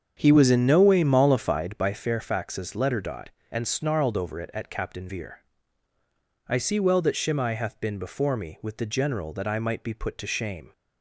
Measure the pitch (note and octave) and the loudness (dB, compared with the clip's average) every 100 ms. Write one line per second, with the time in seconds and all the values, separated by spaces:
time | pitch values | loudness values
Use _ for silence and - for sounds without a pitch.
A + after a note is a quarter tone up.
0 | _ _ D3+ D3 C3 B2 B2 D#3+ G3+ F#3 | _ _ 6 8 8 6 4 6 6 6
1 | D3+ C3 C#3+ B2+ - D2+ F2 - G2 G#2 | 4 4 4 4 0 -2 -4 -4 -4 -2
2 | A#2+ A2+ - G2+ - - F2+ G2+ C3+ A#2+ | -4 -4 -2 -6 -4 -10 -8 -4 -2 -2
3 | F2 B1+ G1+ _ _ E2 - - D3+ D#3 | -6 -10 -14 _ _ -6 -4 -4 -2 0
4 | C3+ G2+ F2 D#2+ E2 - - - F#2 F#2 | 0 0 -4 -6 -8 -10 -8 -8 -8 -8
5 | F#2 F#2 D#2 - _ _ _ _ _ _ | -8 -8 -10 -16 _ _ _ _ _ _
6 | _ _ _ _ - B2 - G#3 F#3 F#3 | _ _ _ _ -4 -4 -2 0 2 2
7 | D#3+ - - D3 B2 A2+ A2 _ G#2+ G2+ | 2 0 -2 -2 -2 -2 -6 _ -6 -4
8 | F#2 - C#3 B2 E2 - A2 - A2+ B2+ | -8 -2 -2 -2 -6 -8 -10 -6 -4 -2
9 | D3 A2+ D#2 G2 G2+ G#2+ A2+ A2+ - A2 | -2 -2 -6 -6 -4 -2 -2 -4 -6 -4
10 | A2+ - G#2 - A2 F2 B1+ _ _ _ | -6 -6 -8 -4 -6 -8 -14 _ _ _